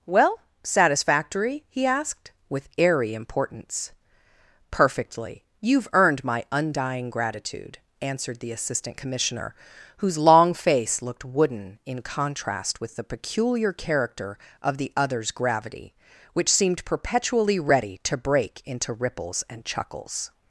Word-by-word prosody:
"Well? 445 - +5 0.2
Satisfactory?" 185 - +3
he 265 0 -1
asked, 270 +3 -1 0.2
with 135 0 -6
airy 165 -11 +3
importance. 120 +5 -5 0.8
"Perfectly. 115 -1 0
You've 250 +2 +2
earned 175 -8 +6
my 120 -2 -2
undying 130 -4 -2
gratitude," 110 -2 -5 0.2
answered 135 -3 -5
the 120 -1 -8
Assistant 120 +1 -4
Commissioner, 130 -3 -3 0.4
whose 190 -5 -1
long 165 +3 +9
face 120 -5 +2
looked 125 +2 -9
wooden 125 -8 -1
in 130 -2 -8
contrast 145 +3 -4
with - - -9
the - - -7
peculiar 225 -3 -1
character 120 - -3 0.2
of 140 0 -1
the 135 - -4
other's 125 -6 0
gravity, 120 -3 -4 0.4
which 170 -1 +3
seemed 180 -4 +4
perpetually 210 +4 +1
ready 130 - +2
to 145 - -1
break 140 +3 0
into 125 -2 -4
ripples 125 +2 -4
and - - -15
chuckles. - - -6
140 Hz, 125 wpm, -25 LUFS, 120-175 Hz, 0.8 s, long